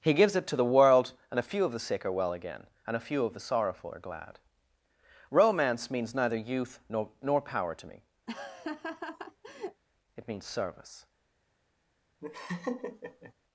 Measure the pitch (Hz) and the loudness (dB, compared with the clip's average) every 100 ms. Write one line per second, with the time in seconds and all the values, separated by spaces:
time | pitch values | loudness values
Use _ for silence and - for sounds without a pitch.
0 | 160 147 208 196 - 127 123 131 135 131 | 4 6 6 4 -2 0 4 8 10 8
1 | 123 - _ 123 - 202 175 117 - 98 | 6 -10 _ -4 -2 0 0 0 -4 -2
2 | 98 92 90 87 90 60 - _ - 117 | -2 0 -2 -2 -8 -12 -16 _ -6 -6
3 | - 147 113 - - 120 104 87 85 85 | -2 -2 -2 -4 -4 0 0 -4 -12 -12
4 | 90 80 78 - _ _ _ _ _ _ | -12 -12 -14 -20 _ _ _ _ _ _
5 | _ - - 147 220 180 135 120 - 127 | _ -20 2 6 6 6 2 0 -4 -4
6 | 113 131 120 113 110 131 123 - _ 110 | -2 0 0 0 -2 -4 -4 -10 _ -4
7 | 107 _ 135 143 143 123 87 80 87 - | -4 _ -2 -2 0 -4 -4 -6 -14 -20
8 | _ _ - - - - 311 302 330 320 | _ _ -14 -12 -14 -12 -12 -10 -10 -10
9 | 311 320 - _ - - 427 - _ _ | -14 -14 -18 _ -20 -12 -12 -12 _ _
10 | _ - 113 101 - - 92 - - - | _ -16 -10 -10 -8 -6 -6 -8 -20 -20
11 | - _ _ _ _ _ _ _ _ _ | -20 _ _ _ _ _ _ _ _ _
12 | _ _ 151 - - 175 254 247 - - | _ _ -16 -14 -10 -8 -6 -6 -10 -12
13 | - - 123 _ _ | -18 -16 -20 _ _